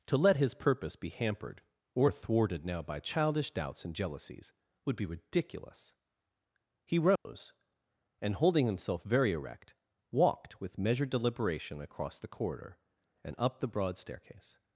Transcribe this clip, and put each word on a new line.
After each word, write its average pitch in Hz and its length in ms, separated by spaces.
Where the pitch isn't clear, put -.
To 139 100
let 175 200
his 135 160
purpose 127 420
be 87 140
hampered - 520
or 123 160
thwarted 98 540
now 87 160
by 76 180
childish 151 520
doubts - 340
and 85 100
jealousies - 580
would 135 100
be 107 100
ridiculous. - 880
He 170 140
rose, - 540
and 104 160
holding 156 300
himself 98 380
very 117 280
erect, 67 420
walked - 480
with - 180
measured 123 320
deliberation 113 680
across 73 380
the - 100
corridor - 500
and 76 140
up 123 220
the 135 80
broad 95 300
staircase. - 600